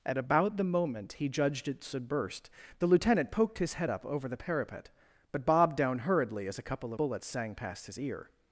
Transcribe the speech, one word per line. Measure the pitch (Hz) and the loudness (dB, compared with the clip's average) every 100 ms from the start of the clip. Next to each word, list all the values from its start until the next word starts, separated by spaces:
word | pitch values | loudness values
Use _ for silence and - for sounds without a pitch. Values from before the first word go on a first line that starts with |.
At | - 131 | -2 -4
about | 127 151 202 202 | 2 4 4 0
the | |
moment | 190 175 170 113 98 | 0 2 0 -4 -10
he | - 143 | -6 -2
judged | 131 143 135 - | 2 2 0 -6
it | 131 | -6
should | - 135 123 | -6 -8 -2
burst, | 147 95 - - - - - | -2 -2 -8 -16 -20 -20 -2
the | 175 | 6
lieutenant | 180 220 175 139 | 6 8 4 2
poked | - 226 - | 2 2 2
his | 170 | -4
head | - 165 | -2 -2
up | 95 - | -2 -4
over | 143 131 | -4 -4
the | 123 | -8
parapet, | - 156 104 98 - _ _ _ _ | -4 -4 -4 -8 -16 _ _ _ _
but | 139 | -4
bobbed | 127 160 165 147 | 2 6 4 4
down | 135 127 | 0 0
hurriedly | 131 180 120 107 98 | 2 2 2 -2 -6
as | - | -8
a | - | -8
couple | 131 120 113 | -8 -6 -4
bullets | 151 104 - | -2 -2 -6
sang | 127 113 | -6 -6
past | 98 104 92 - | -8 -10 -10 -12
his | - | -8
ear. | 139 92 - _ _ | -6 -8 -12 _ _